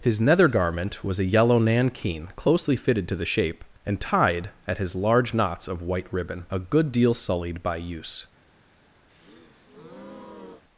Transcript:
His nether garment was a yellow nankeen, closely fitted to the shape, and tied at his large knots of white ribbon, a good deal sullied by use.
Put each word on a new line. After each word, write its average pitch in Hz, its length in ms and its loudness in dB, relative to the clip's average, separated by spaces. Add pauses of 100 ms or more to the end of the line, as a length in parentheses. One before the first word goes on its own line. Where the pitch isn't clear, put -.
His 110 180 0
nether 160 280 6
garment 92 560 -2
was 95 160 -2
a 98 60 2
yellow 113 340 4
nankeen, 113 760 0
closely 151 400 2
fitted 107 340 0
to 98 60 -2
the 87 100 -6
shape, - 380 -2 (220)
and 101 160 -2
tied 95 480 0 (180)
at 98 120 -4
his 92 160 -2
large 113 400 2
knots 92 320 0
of 87 160 -6
white 92 280 -4
ribbon, 87 380 -6
a 98 80 -4
good 139 340 0
deal 120 220 4
sullied 87 480 -2
by 85 140 -4
use. 85 500 -6 (2500)